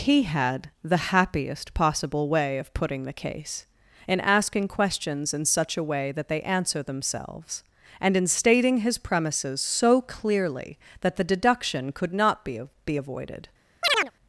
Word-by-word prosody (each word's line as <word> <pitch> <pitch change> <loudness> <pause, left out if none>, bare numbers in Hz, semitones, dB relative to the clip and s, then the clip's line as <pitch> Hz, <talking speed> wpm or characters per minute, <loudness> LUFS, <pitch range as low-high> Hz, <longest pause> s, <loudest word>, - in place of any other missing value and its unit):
He 280 +1 +5
had 150 - -2
the 170 +1 0
happiest 160 -7 0
possible 150 -2 0
way 145 -3 +1
of 135 - -9
putting 140 -5 -4
the 135 - -9
case, 155 0 -8 0.4
in 185 -1 +1
asking 200 0 +3
questions 155 -8 -1
in 150 +1 -4
such 160 +2 +3
a 170 - -2
way 140 -3 -3
that 150 +2 -7
they 155 0 -1
answer 180 -4 -1
themselves, 135 -1 -6 0.4
and 190 0 +3
in 185 -1 +3
stating 245 +8 +5
his 235 0 0
premises 150 -6 -2
so 235 - +5
clearly 190 - -3 0.2
that 185 +1 -1
the 190 - +1
deduction 185 - +1
could 180 +4 -5
not 210 +1 +2
be 120 -4 -7 0.2
be 155 -3 -2
avoided. 135 -3 -8
160 Hz, 150 wpm, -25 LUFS, 145-195 Hz, 0.4 s, He